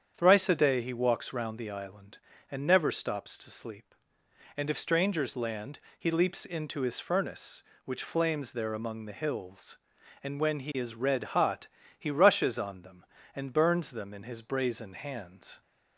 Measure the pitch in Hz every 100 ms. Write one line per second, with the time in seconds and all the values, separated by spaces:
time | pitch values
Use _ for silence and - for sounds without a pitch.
0 | _ - 175 196 - 156 147 127 120 120
1 | 123 117 - 127 113 110 110 101 98 101
2 | 101 - _ - _ 135 147 185 151 -
3 | - 104 - - 127 - 120 104 _ _
4 | _ _ _ _ - - 147 147 - 165
5 | 196 170 127 123 117 110 110 147 - _
6 | 165 165 180 - - 165 151 143 127 -
7 | - 185 143 90 - - _ _ - 127
8 | - 165 165 151 131 120 110 110 113 110
9 | 107 101 151 117 92 98 - - _ _
10 | - - 139 143 156 151 135 135 120 113
11 | 131 131 - 175 139 98 - _ - _
12 | 151 143 190 - 139 117 101 95 90 90
13 | _ - - 143 139 139 165 175 160 120
14 | 101 101 110 113 110 135 131 113 104 92
15 | 143 127 90 92 - - _ _ _